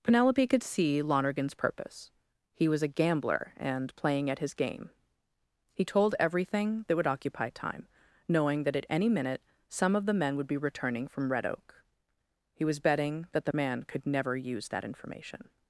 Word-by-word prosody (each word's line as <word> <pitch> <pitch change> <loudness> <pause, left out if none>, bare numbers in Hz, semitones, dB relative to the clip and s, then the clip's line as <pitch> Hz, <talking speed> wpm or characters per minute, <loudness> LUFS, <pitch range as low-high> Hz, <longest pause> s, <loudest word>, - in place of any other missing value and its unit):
Penelope 250 +3 +6
could 260 -2 +3
see 150 -5 +1
Lonergan's 140 -1 +1
purpose. - - -5 0.4
He 165 - +2
was 155 -1 +2
a 155 - +2
gambler 155 -1 0
and 130 -1 -4
playing 140 -3 0
at 135 - -3
his 145 -1 -4
game. - - -3 0.9
He 190 - +1
told 205 +3 +4
everything 205 +6 +1
that 165 - +3
would 170 -2 +2
occupy 135 0 -2
time, - - -8 0.4
knowing 150 -3 +2
that 145 0 0
at 140 - -2
any 175 +9 +2
minute 130 - 0 0.3
some 185 +1 +2
of 205 0 0
the 215 - +3
men 140 -8 +1
would 145 -1 -3
be 145 - -1
returning 135 -3 -3
from 135 -2 -3
Red 120 -4 0
Oak. - - -7 0.7
He 155 - -1
was 155 -1 0
betting 150 +1 +1
that 155 - -1
the 145 - +1
man 140 -4 -1
could 135 - -8
never 135 -3 0
use 125 -4 -5
that - - -4
information. - - -12
150 Hz, 180 wpm, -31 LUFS, 135-175 Hz, 0.9 s, Penelope